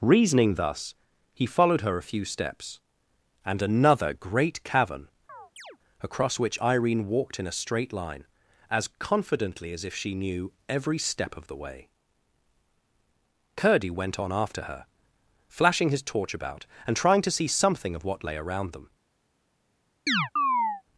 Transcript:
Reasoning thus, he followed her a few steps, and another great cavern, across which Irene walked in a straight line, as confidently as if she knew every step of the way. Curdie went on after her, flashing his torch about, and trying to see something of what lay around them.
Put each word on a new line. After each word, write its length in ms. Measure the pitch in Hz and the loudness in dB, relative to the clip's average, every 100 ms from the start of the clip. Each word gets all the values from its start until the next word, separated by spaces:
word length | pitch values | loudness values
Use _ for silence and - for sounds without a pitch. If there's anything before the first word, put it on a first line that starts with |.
Reasoning 540 | 107 208 214 127 110 | 8 6 6 6 4
thus, 400 | 92 78 71 - - _ _ _ | 2 -2 -4 -12 -14 _ _ _
he 140 | - | -4
followed 360 | 120 - 175 165 | -2 4 4 4
her 160 | 104 87 | 0 -2
a 120 | - | -4
few 160 | 107 | -6
steps, 540 | 98 - 78 - - - _ _ _ _ _ _ | -6 -6 -6 -8 -16 -16 _ _ _ _ _ _
and 160 | - 98 | -4 -2
another 520 | 98 113 147 143 76 | 2 6 6 6 2
great 500 | 71 - 113 160 - | -4 -2 0 0 -2
cavern, 440 | - 135 123 69 - _ - - - - 679 381 _ _ | 0 2 2 -4 -14 _ -20 -20 -20 -20 -20 -20 _ _
across 380 | - - 135 - | -10 -2 -2 2
which 240 | 113 - | -2 0
Irene 460 | 117 127 120 113 101 | 2 2 2 0 0
walked 320 | 120 127 - | -2 -2 -6
in 60 | 92 | -6
a 60 | |
straight 400 | - - 117 123 | -6 -4 -4 -4
line, 320 | 101 85 71 - _ _ _ _ | -6 -6 -10 -16 _ _ _ _
as 180 | 110 - _ | -4 -4 _
confidently 720 | - 208 196 - 101 - 85 | -2 -2 0 -2 -2 -6 -10
as 100 | 85 | -8
if 120 | 92 | -8
she 180 | - 104 | -6 -6
knew 400 | 95 98 90 95 _ - | -4 -4 -4 -6 _ -6
every 300 | 135 135 156 | -4 -2 -2
step 360 | - - 90 | -4 -4 -6
of 120 | - - | -8 -14
the 80 | |
way. 340 | 71 71 65 - _ _ _ _ _ _ _ _ _ _ _ _ _ _ _ _ | -12 -10 -12 -20 _ _ _ _ _ _ _ _ _ _ _ _ _ _ _ _
Curdie 360 | - 202 190 92 | 0 4 4 2
went 280 | 87 95 92 | -4 -4 -4
on 120 | 95 | -2
after 320 | 98 107 - | -2 -2 -4
her, 220 | - 67 - _ _ _ _ _ _ | -10 -12 -16 _ _ _ _ _ _
flashing 420 | - 175 175 165 | 2 4 4 0
his 140 | 139 | 0
torch 320 | - 110 95 | -2 -4 -4
about, 320 | - 67 71 - - | -6 -8 -10 -18 -10
and 100 | - | -4
trying 280 | 117 175 196 | 2 6 6
to 80 | 180 | 4
see 160 | - 160 | -2 -2
something 480 | - 196 185 95 | 2 2 2 -4
of 100 | 85 | -4
what 180 | 98 98 | -6 -6
lay 140 | 82 78 | -6 -6
around 360 | 80 95 95 | -4 -4 -4
them. 160 | 71 - _ _ _ _ _ _ _ _ _ _ _ - 1077 1017 1077 1077 1017 880 807 _ | -8 -18 _ _ _ _ _ _ _ _ _ _ _ -2 0 0 2 4 4 0 -2 _